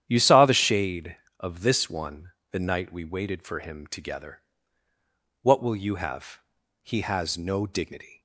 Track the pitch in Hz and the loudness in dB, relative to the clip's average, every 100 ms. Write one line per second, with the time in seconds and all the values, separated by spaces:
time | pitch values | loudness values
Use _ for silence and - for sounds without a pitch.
0 | _ 120 - 135 139 127 - 104 98 87 | _ 2 8 10 10 6 2 0 0 -4
1 | 80 - _ _ 92 85 110 131 - 82 | -10 -18 _ _ -10 -2 0 0 -2 -6
2 | 76 73 87 _ _ 98 92 90 90 87 | -8 -10 -20 _ _ -6 -2 -4 -6 -12
3 | 82 92 98 92 - 80 82 76 73 - | -8 -8 -6 -8 -8 -10 -10 -14 -14 -14
4 | 76 69 73 - _ _ _ _ _ _ | -10 -12 -12 -20 _ _ _ _ _ _
5 | _ _ _ _ 120 131 120 107 101 90 | _ _ _ _ 4 4 2 -2 -4 -4
6 | 82 65 - - _ _ _ _ - 113 | -6 -8 -14 -20 _ _ _ _ -6 -4
7 | 95 95 85 87 85 98 104 95 80 - | -2 -4 -4 -6 -2 -2 -2 -4 -6 -10
8 | - - | -18 -20